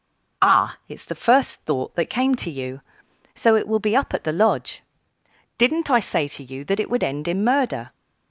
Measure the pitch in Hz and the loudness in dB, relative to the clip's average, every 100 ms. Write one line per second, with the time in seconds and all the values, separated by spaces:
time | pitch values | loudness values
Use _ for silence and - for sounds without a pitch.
0 | _ _ _ _ 202 156 107 - _ - | _ _ _ _ 2 4 2 -6 _ -12
1 | - - - 262 262 - - 131 - - | -10 -4 4 4 2 -8 -2 -2 -2 -4
2 | - 233 262 254 175 135 127 131 _ _ | -2 0 0 0 -2 -6 -6 -8 _ _
3 | _ _ _ - - 220 - 220 214 233 | _ _ _ 0 2 2 2 0 2 0
4 | 277 - 160 165 214 139 - - _ _ | 0 -4 -4 2 2 2 -6 -16 _ _
5 | _ _ _ _ _ - 247 - - 170 | _ _ _ _ _ 0 0 0 0 0
6 | - 175 143 - 131 135 143 202 - 247 | 2 -2 -2 -8 -10 -10 -2 -2 0 -2
7 | 147 143 156 185 220 277 254 120 120 _ | -2 -2 -2 0 2 2 0 -4 -8 _
8 | _ _ _ | _ _ _